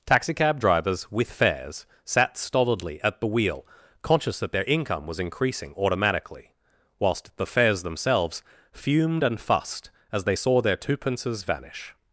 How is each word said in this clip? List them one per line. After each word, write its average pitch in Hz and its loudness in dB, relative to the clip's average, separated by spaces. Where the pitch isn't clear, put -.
Taxicab 151 2
drivers 92 2
with 113 -2
fares 76 0
sat - 0
stolidly 107 -2
at 107 -2
the 117 0
wheel, 101 0
conscious - 0
that 101 -4
their 98 0
income 120 -2
was 82 -6
increasing 90 -4
automatically, 95 0
whilst - 0
the 95 -2
fares 107 2
themselves 87 -2
fumed 160 0
and 117 0
fussed - -2
as 101 -2
they 98 2
saw 127 2
their 104 0
twopences 123 -4
vanish. 71 -6